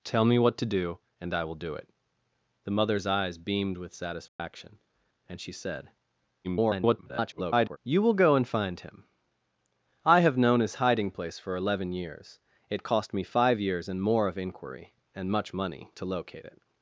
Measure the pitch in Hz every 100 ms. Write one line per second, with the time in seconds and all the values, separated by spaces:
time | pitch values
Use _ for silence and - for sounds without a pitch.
0 | - 113 113 120 120 - 120 98 87 82
1 | _ _ 87 85 80 80 85 73 - _
2 | _ _ _ _ _ _ - 101 107 104
3 | 95 98 92 85 90 101 98 90 87 -
4 | 87 85 - - 85 - - 107 _ _
5 | _ _ _ 90 - 87 98 73 - _
6 | _ _ _ _ 92 90 113 98 113 117
7 | - - 117 - 87 120 117 73 123 170
8 | 226 196 175 139 123 113 98 90 78 -
9 | _ _ _ _ _ _ _ _ _ _
10 | 156 175 170 127 120 120 110 - 123 113
11 | 101 - 85 - - 92 98 101 90 90
12 | 85 76 - - _ _ _ 104 - 110
13 | - 101 92 120 123 113 98 90 85 92
14 | 101 113 101 90 92 - 69 65 85 _
15 | _ 98 92 107 - 92 92 76 - -
16 | 92 90 82 78 - _ _ _